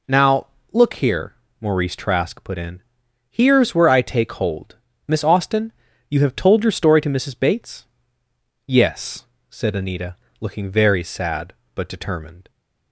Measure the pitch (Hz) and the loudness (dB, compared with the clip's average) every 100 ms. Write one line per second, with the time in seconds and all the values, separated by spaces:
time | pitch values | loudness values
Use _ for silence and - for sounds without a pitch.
0 | - 139 139 135 - _ _ 220 240 - | 0 2 4 2 -4 _ _ 2 2 2
1 | 127 85 - _ _ _ 107 92 90 - | 0 0 -6 _ _ _ -2 0 -2 -4
2 | - 90 85 - - 87 87 90 _ _ | -2 -2 -2 -10 -10 -8 -8 -12 _ _
3 | _ _ _ - 254 277 240 170 165 131 | _ _ _ 0 2 4 2 4 4 4
4 | 120 120 117 - 90 78 - - _ _ | 2 -2 -2 -2 -4 -4 -12 -20 _ _
5 | - 151 151 175 - 214 226 _ _ _ | -4 -2 2 2 2 -4 -6 _ _ _
6 | _ 143 139 - 185 214 226 - 160 156 | _ 0 0 2 4 4 2 2 4 4
7 | 147 135 - - 135 233 - - _ _ | 2 -4 -6 -2 0 0 -8 -20 _ _
8 | _ _ _ _ _ _ - 127 90 - | _ _ _ _ _ _ 0 2 2 -2
9 | - - _ _ _ - 110 98 95 90 | -14 -14 _ _ _ -6 -4 -4 -6 -6
10 | 90 87 _ _ 110 - 98 101 107 98 | -8 -12 _ _ -10 -8 -4 2 2 2
11 | 85 - 85 78 85 _ _ - 90 92 | -4 -6 -6 -6 -10 _ _ -8 -8 -8
12 | - 87 78 85 _ _ _ _ _ | -8 -8 -10 -20 _ _ _ _ _